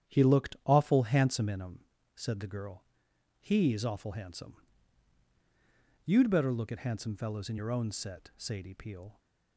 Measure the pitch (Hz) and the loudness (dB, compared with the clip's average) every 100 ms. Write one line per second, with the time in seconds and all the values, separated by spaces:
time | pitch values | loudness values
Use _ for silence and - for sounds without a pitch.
0 | _ - 131 139 - - - 147 - 139 | _ 4 6 6 2 -8 4 4 6 2
1 | 110 139 131 - 104 95 92 85 _ _ | 4 4 2 2 -2 -4 -8 -14 _ _
2 | _ - - 104 101 101 101 92 _ _ | _ -10 -6 -6 -8 -10 -10 -14 _ _
3 | _ _ _ _ - 214 160 107 117 104 | _ _ _ _ -2 2 2 0 -4 -6
4 | 107 113 92 78 - - _ _ _ _ | -8 -10 -12 -16 -18 -20 _ _ _ _
5 | _ _ _ _ _ _ _ _ _ _ | _ _ _ _ _ _ _ _ _ _
6 | - 214 240 185 135 117 110 110 127 110 | 2 4 6 4 2 -2 -4 -6 -4 -4
7 | 110 104 113 107 98 110 107 123 113 - | -6 -6 -6 -6 -6 -6 -4 -2 -4 -6
8 | 104 87 - _ - 101 90 92 110 92 | -10 -14 -20 _ -8 -8 -10 -14 -14 -14
9 | 95 - _ _ _ | -16 -20 _ _ _